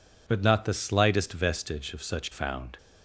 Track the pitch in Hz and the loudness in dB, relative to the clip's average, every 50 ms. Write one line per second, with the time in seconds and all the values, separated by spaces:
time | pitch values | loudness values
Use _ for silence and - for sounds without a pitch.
0 | _ - - - _ - 113 98 98 110 110 104 - - 95 - - - 101 101 | _ -20 -20 -20 _ -2 -2 4 6 4 4 4 2 -2 -4 -4 -4 0 4 4
1 | 104 107 95 101 90 - - 82 90 87 85 - - - 80 73 73 - - 78 | 6 6 4 2 -2 -2 -4 0 0 0 0 -2 -6 -8 -8 -8 -8 -10 -12 -10
2 | - - 87 80 - - - - - 67 67 65 64 62 - - _ _ _ _ | -8 -6 -6 -6 -6 -8 -6 -4 -4 -4 -4 -6 -10 -12 -16 -18 _ _ _ _